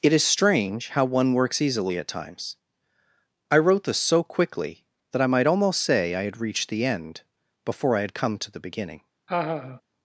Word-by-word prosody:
It 150 - +5
is 155 -1 +6
strange 120 - +3
how 135 -2 +2
one 130 0 +2
works 130 +3 +1
easily 100 -11 -1
at - - -8
times. - - -8 1.0
I 150 - +8
wrote 190 +5 +4
this - - 0
so 165 0 +4
quickly 175 +1 -3 0.3
that 130 - -1
I 130 - +4
might 125 0 +3
almost 185 +3 +3
say 85 +1 +1
I 95 - -3
had 105 +3 -7
reached 110 -2 -2
the 110 +3 -2
end 80 -11 -4 0.4
before - - 0
I 100 - 0
had 100 -3 -6
come 110 -6 -3
to - - -6
the - - -14
beginning. - - -10
130 Hz, 185 wpm, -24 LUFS, 105-155 Hz, 1.0 s, I